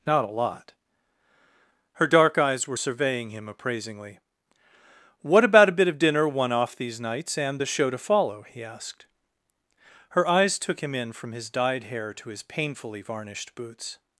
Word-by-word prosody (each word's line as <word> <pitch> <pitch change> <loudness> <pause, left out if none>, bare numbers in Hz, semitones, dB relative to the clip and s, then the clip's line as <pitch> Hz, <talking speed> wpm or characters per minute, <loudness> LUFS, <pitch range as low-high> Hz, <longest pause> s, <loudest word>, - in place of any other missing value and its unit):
"Not 150 -3 +2
a 105 - -11
lot." 120 +2 -5 1.2
Her - - +1
dark 160 -1 +6
eyes 135 -5 +1
were 130 -3 -7
surveying 125 -2 -3
him 110 -1 -14
appraisingly. 105 -3 -9 1.0
"What 205 +10 +6
about 210 -3 +9
a - - 0
bit 190 0 +3
of 155 -5 -3
dinner 155 -1 +3
one 130 -3 -2
off 120 0 -1
these 120 -2 -8
nights 130 +12 -6
and 140 -1 -4
the 140 - -3
show 130 - 0
to 125 - -7
follow?" 190 - 0
he 115 +2 -16
asked. 115 +1 -13 1.0
Her 180 0 +1
eyes 190 +2 +4
took 185 -4 -5
him 145 -3 -6
in 120 -3 -5
from 115 +1 -13
his 115 -1 -11
dyed 130 0 -2
hair 110 -1 -9
to 115 - -15
his 105 -1 -11
painfully 125 -10 -7
varnished 105 -1 -11
boots. 115 -1 -12
125 Hz, 175 wpm, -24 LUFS, 115-150 Hz, 1.2 s, about